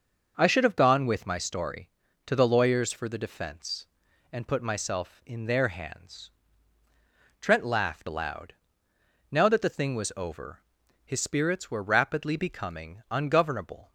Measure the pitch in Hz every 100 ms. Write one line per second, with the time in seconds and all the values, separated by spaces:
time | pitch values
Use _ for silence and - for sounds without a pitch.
0 | _ _ _ - 175 262 240 - 131 139
1 | 127 104 95 90 - 92 80 - 90 _
2 | _ _ - 135 120 120 123 123 117 -
3 | 117 110 110 - 80 78 - - - _
4 | _ _ _ 120 - 135 117 104 - 95
5 | 87 _ - 117 113 123 127 87 78 -
6 | 87 - - _ _ _ _ _ _ _
7 | _ _ _ _ - 226 120 113 92 80
8 | - 78 78 - - _ _ _ _ _
9 | _ _ _ 143 208 220 170 - 139 120
10 | 101 - 87 78 64 - _ _ _ _
11 | _ 135 - 143 160 185 - 113 98 110
12 | 135 151 151 156 180 - 95 80 80 98
13 | _ 120 147 156 156 120 87 - -